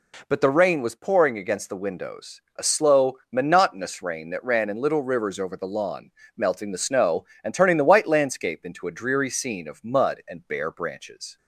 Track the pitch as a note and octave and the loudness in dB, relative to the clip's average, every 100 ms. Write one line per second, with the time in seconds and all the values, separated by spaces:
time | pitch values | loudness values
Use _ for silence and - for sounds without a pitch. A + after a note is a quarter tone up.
0 | _ - - C#3+ C3+ C#3+ F#3 D#3 A#2 - | _ -20 -4 2 4 6 4 4 -2 -6
1 | - G3 D3+ A2 F2+ G2 - G2 G2 F2+ | 0 4 4 2 -4 -4 -4 -6 -6 -6
2 | C#2 G1+ - - _ - - - D3+ C#3 | -10 -12 -18 -20 _ -8 -4 2 6 6
3 | C3 - _ B2 C#3+ F3+ F#3+ F#2+ F2+ - | 4 -2 _ -2 4 4 4 0 -10 -8
4 | F2+ D#2+ D#2+ F2 B2 A#2 G#2 G#2 D3 D#3 | -8 -8 -8 -8 0 0 2 -2 -2 -2
5 | B2+ B2+ G#2 F#2 F#2 F#2 F#2+ G#2 G2 C2+ | 0 -2 -2 -4 -6 -6 -6 -4 -4 -6
6 | - _ - - G2+ F2+ G#2 F2+ - C3 | -14 _ -20 -4 -2 -2 -8 -6 -2 2
7 | F#2+ E2+ _ - A2 - F#3 E3 C#3+ G#3 | 2 0 _ -12 -10 2 2 4 6 6
8 | - D#3 C#3 - F#2+ D#2 F2+ E2+ F2 E2 | 4 0 0 -4 -6 -6 -12 -10 -10 -8
9 | A#2 C#3 C3+ - C3 G2 D2+ C#2+ A2 C3+ | -4 -2 -2 -6 -6 -8 -10 -14 -2 0
10 | G2 C#2+ - E2+ _ C#2+ D#2+ - E2 C2+ | 0 -2 -12 -16 _ -6 -6 -6 -8 -8
11 | - - - - | -18 -18 -18 -18